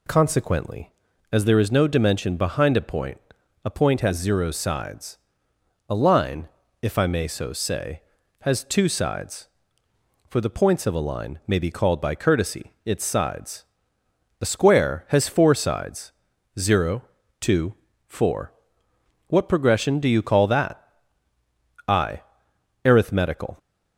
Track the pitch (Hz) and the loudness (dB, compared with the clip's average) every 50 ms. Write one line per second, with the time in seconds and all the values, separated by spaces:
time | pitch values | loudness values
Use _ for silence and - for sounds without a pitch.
0 | _ - - 160 156 147 - 131 - - 92 73 - - - - - _ _ _ | _ 0 2 2 2 4 0 -4 0 0 -2 -2 -2 -6 -14 -14 -16 _ _ _
1 | _ _ _ _ _ _ - 110 101 110 110 110 104 101 117 139 151 147 143 135 | _ _ _ _ _ _ -2 0 2 4 4 4 4 4 2 2 2 2 2 2
2 | 110 104 98 98 - 98 90 85 95 85 - - 147 147 131 104 78 - - 80 | 2 2 0 0 -2 -4 -2 -2 -2 -2 0 0 0 2 2 0 -2 -2 -8 -6
3 | 67 67 64 - _ _ - _ _ _ _ _ _ - - - 147 143 135 - | -6 -6 -10 -14 _ _ -20 _ _ _ _ _ _ -10 -2 0 2 2 2 2
4 | - 101 90 82 87 101 104 92 87 82 78 - - 92 78 67 55 50 50 55 | 0 -2 -2 -2 -2 0 0 0 0 -2 -4 -4 -4 -4 -4 -6 -8 -10 -14 -14
5 | - - - _ _ _ _ _ _ _ _ _ _ _ _ _ _ _ 104 104 | -18 -18 -20 _ _ _ _ _ _ _ _ _ _ _ _ _ _ _ -2 0
6 | 131 180 185 131 78 65 69 78 82 - _ _ _ _ _ _ - 104 - 110 | 2 2 2 2 0 -2 -8 -10 -12 -14 _ _ _ _ _ _ -6 -4 0 0
7 | 95 90 87 85 80 78 - - 78 62 - - - - 98 - 50 - 76 - | 0 0 0 -2 -4 -4 -6 -8 -8 -8 -8 -8 -6 -6 -6 -6 -6 -10 -12 -14
8 | _ _ _ _ _ _ _ _ - 135 135 - - _ - 202 196 170 - - | _ _ _ _ _ _ _ _ -2 -2 -2 -2 -4 _ 0 0 2 0 0 -2
9 | 92 65 50 50 50 50 - - - _ _ _ _ _ _ _ _ _ _ _ | -4 -4 -4 -8 -10 -12 -16 -18 -18 _ _ _ _ _ _ _ _ _ _ _
10 | _ _ _ _ _ _ - 123 107 113 - - 196 196 185 - - 107 85 82 | _ _ _ _ _ _ -6 -4 -4 -4 -2 0 2 2 2 0 -2 -4 -4 -2
11 | 76 73 67 60 55 60 73 - _ - 98 90 80 85 - - 110 92 87 78 | -4 -4 -6 -6 -8 -10 -12 -12 _ -2 -2 0 0 -4 -2 0 0 0 2 0
12 | 76 73 78 - - 160 160 123 92 - - - - - _ _ _ 110 101 - | -2 -4 -4 -2 0 2 2 2 0 -4 -6 -12 -16 -18 _ _ _ -6 -4 -4
13 | - - - 113 85 62 50 50 - - - - _ _ _ _ _ _ _ _ | -4 -4 -2 -2 -2 -2 -6 -10 -14 -16 -16 -18 _ _ _ _ _ _ _ _
14 | _ _ _ _ _ _ _ _ - - - - - 202 202 123 78 69 67 82 | _ _ _ _ _ _ _ _ -8 -8 -4 4 6 6 6 6 4 0 -4 -8
15 | - - - 143 - - - - 160 156 143 - - 92 65 50 50 50 - - | -4 0 0 0 0 0 2 4 4 4 4 2 0 -4 -4 -4 -8 -10 -12 -16
16 | - - _ _ _ _ _ _ _ _ _ 104 92 98 110 98 85 80 98 123 | -18 -18 _ _ _ _ _ _ _ _ _ -6 2 2 4 4 4 0 -2 -4
17 | - _ _ _ _ _ _ _ - - 101 82 78 92 107 _ _ _ _ _ | -8 _ _ _ _ _ _ _ 0 0 2 2 0 -2 -8 _ _ _ _ _
18 | _ _ - - 120 87 64 50 - - _ _ _ _ _ _ _ _ _ _ | _ _ -4 -2 -2 0 0 -4 -10 -14 _ _ _ _ _ _ _ _ _ _
19 | _ _ _ _ _ _ 156 190 190 - 190 160 135 123 113 110 - 143 139 147 | _ _ _ _ _ _ 0 0 2 0 -2 2 4 2 2 2 2 -2 -2 0
20 | 143 131 117 110 104 - 110 98 101 101 117 139 127 - - _ _ _ _ _ | 0 2 2 2 2 2 4 4 4 4 2 -2 -2 -4 -8 _ _ _ _ _
21 | _ _ _ _ _ _ _ _ _ _ _ _ _ _ _ - _ - 101 92 | _ _ _ _ _ _ _ _ _ _ _ _ _ _ _ -10 _ 0 0 0
22 | 71 53 52 - _ _ _ _ _ _ _ _ _ _ _ _ _ 131 123 113 | 0 -2 -6 -12 _ _ _ _ _ _ _ _ _ _ _ _ _ 6 6 6
23 | 101 - 101 95 92 82 76 _ - - - _ _ _ _ _ _ _ _ | 4 4 0 -2 0 -2 -4 _ -8 -12 -12 _ _ _ _ _ _ _ _